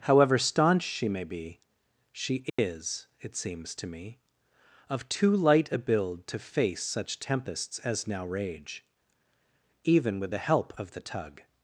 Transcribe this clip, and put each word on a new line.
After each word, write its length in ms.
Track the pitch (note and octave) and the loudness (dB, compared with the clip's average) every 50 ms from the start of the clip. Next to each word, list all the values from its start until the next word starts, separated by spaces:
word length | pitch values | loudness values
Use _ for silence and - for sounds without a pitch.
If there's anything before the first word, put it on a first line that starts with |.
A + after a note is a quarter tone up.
However 380 | - - C#3 C#3 C#3 C3 C3 A#2+ | 4 6 8 8 8 8 4 2
staunch 440 | - - - - D#3 E3 F#3 F3+ - | 2 0 2 4 6 6 6 4 0
she 240 | - - - B2 | -2 -6 -4 -2
may 160 | G#2+ G2 F#2+ F2+ | -2 -2 -4 -6
be, 360 | D#2+ F2 E2+ D#2+ E2 F2 _ _ _ _ _ _ _ _ _ _ _ | -6 -8 -8 -8 -10 -12 _ _ _ _ _ _ _ _ _ _ _
she 320 | _ - - - C3 C3 C3 | _ -10 -4 -4 -4 -4 -4
is, 600 | - - - A2 F#2 E2+ D#2+ E2 - - - - _ _ _ | -6 -2 -2 -2 -2 -2 -8 -10 -10 -10 -10 -12 _ _ _
it 160 | - A2 - | -14 -10 -10
seems 400 | - - G#2 F2 E2 D#2+ - - | -8 -8 -8 -8 -8 -10 -12 -12
to 140 | - - | -10 -10
me, 320 | F2+ E2 E2 F2+ A2 B2 _ _ _ _ _ _ _ _ _ _ _ _ _ _ | -10 -10 -10 -12 -14 -16 _ _ _ _ _ _ _ _ _ _ _ _ _ _
of 200 | _ C#3 B2+ - _ | _ -8 -8 -6 _
too 260 | - - G3+ G3+ G3+ | 0 4 4 4 4
light 360 | G3 F3 D3+ D3+ D#3+ D#3 - | 6 6 6 6 6 4 2
a 60 | C#3 | -4
build 480 | B2 B2 - A2+ G#2+ G2 F2+ F2 F2 - | -4 0 2 2 2 2 -2 -6 -10 -10
to 120 | - - G#2+ | -10 -10 -10
face 440 | - - - D#3 B2+ G2 E2+ - - | -10 -4 0 0 0 0 0 -4 -8
such 360 | - - A#2 F#2+ - - - | -6 -6 -6 -6 -6 -8 -10
tempests 600 | - - C3+ C3 B2+ - E2+ - - - - - | -4 -4 -4 -4 -2 -6 -8 -8 -8 -10 -12 -8
as 280 | - B2 A2 G2+ - | -4 -4 -4 -4 -4
now 180 | A2 G#2 F#2 F#2 | -4 -4 -4 -4
rage, 600 | F2+ F2+ G2 G2+ F#2 E2 D2+ D2+ - - - _ _ _ _ _ _ _ _ _ _ _ _ _ _ _ _ _ _ _ _ _ | -4 -4 -4 -4 -4 -6 -10 -12 -14 -16 -16 _ _ _ _ _ _ _ _ _ _ _ _ _ _ _ _ _ _ _ _ _
even 340 | D#3+ E3+ E3 B2+ A#2 G2 | 4 4 4 4 2 -2
with 140 | G2 G2 F#2 | -2 -4 -4
the 80 | G2+ G2 | -6 -6
help 340 | - - D#3+ B2+ - - - | 0 2 2 2 0 -4 -10
of 140 | - G#2+ F2+ | -12 -12 -10
the 100 | - F2 | -10 -14
tug. 440 | - - - G2 E2 D2 C#2+ - - _ _ _ | -12 -8 -8 -8 -8 -10 -16 -20 -20 _ _ _